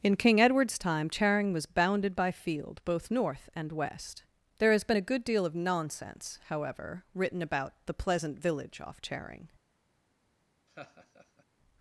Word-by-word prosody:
In 200 -1 +5
King 225 +1 +7
Edward's 255 0 +6
time 160 -3 -1
Charing 205 -2 +3
was 155 -3 -3
bounded 195 +2 +2
by 185 -1 +1
field, 160 -4 -7
both 170 +3 -3
north 220 - -2
and 160 -2 -7
west. 155 -3 -7 0.3
There 220 0 +6
has 215 -2 +5
been 230 - +2
a 205 - +2
good 260 +5 -2
deal 215 -6 +2
of 165 - -4
nonsense, 170 -3 -4
however, 155 +4 -7
written 185 -1 -2
about 140 -4 -3
"the 170 - -5
pleasant 165 -6 -2
village 165 -5 -3
off - - -15
Charing." - - -10
180 Hz, 145 wpm, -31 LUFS, 160-205 Hz, 0.3 s, King